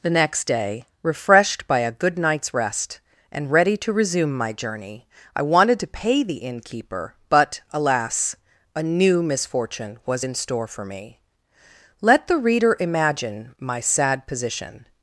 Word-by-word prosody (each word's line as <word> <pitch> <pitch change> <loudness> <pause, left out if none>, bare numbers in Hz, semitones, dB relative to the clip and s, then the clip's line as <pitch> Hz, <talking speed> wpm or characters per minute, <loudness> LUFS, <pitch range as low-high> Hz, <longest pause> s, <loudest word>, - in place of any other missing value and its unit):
The 170 - 0
next 165 -2 +2
day, 110 +1 -3 0.2
refreshed 195 +5 +4
by 130 -3 +2
a 115 -1 -1
good 175 +10 -2
night's 155 -4 -1
rest, - - -3 0.3
and 140 0 -7
ready 175 +6 +5
to 220 +2 -3
resume 175 -9 0
my 115 -3 -3
journey, 110 0 -10 0.3
I - - -1
wanted 185 +10 +5
to 190 - -5
pay 245 +8 0
the 165 - -6
innkeeper, 115 -5 -10
but, 150 -1 +4
alas! 135 -6 0 0.4
a 155 - -3
new 175 +2 +3
misfortune 125 -7 -4
was 130 0 -3
in 130 -1 -6
store 120 -2 -4
for 105 -2 -11
me! 100 +3 -14 0.8
Let 245 +7 +5
the 350 - +3
reader 230 -3 +3
imagine 150 -9 -2
my 125 -2 -6
sad 135 +1 +2
position! 120 -3 -7
140 Hz, 150 wpm, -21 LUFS, 120-175 Hz, 0.8 s, ready